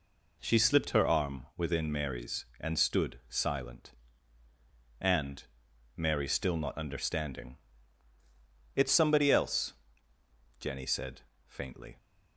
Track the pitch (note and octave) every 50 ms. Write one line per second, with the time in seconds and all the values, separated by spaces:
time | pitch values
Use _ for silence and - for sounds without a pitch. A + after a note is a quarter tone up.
0 | _ _ _ _ _ _ _ _ - - C3 A2+ - - C#3+ C#3+ C#3+ - - A2+
1 | F2 C#2+ E2 D#2 D2 C#2+ C#2 C2+ B1 - _ - F2 D#2 E2+ E2 D#2 D#2 D2 D2
2 | D2 C#2+ B1+ A#1+ A#1+ A#1 - - - - - - - D#2+ D#2+ - - - - G2
3 | D#2+ C#2 - - _ - - - - D#2+ C#2+ C2+ B1+ A#1 A#1+ - _ - - -
4 | - - _ _ _ _ _ - - - _ _ _ _ _ - _ _ - -
5 | - F#2+ F#2 D#2+ C#2+ C#2 C#2 - - _ _ _ _ _ _ _ _ _ _ -
6 | E2 D#2+ D#2 D2 C#2+ C2+ - - - F#2 E2+ D#2+ D2+ C#2+ - D#2 D#2 D2 C#2 C#2+
7 | - - - D#2+ D2+ D2 - - A#1 B1+ B1+ - _ _ - - - _ _ _
8 | _ - _ _ _ - _ - - _ _ _ - - _ C3+ C3 - - -
9 | D#3+ D3+ D3+ D3 C#3+ C#3+ C3 G2 D2 - - - - - - _ _ _ _ _
10 | _ _ _ _ _ _ _ _ _ _ _ _ - D2+ C2+ C2+ C2 - - -
11 | C2+ - - - - _ _ _ _ _ - - - C2 - - A1+ A1+ - -
12 | _ _ _ _ _ _ _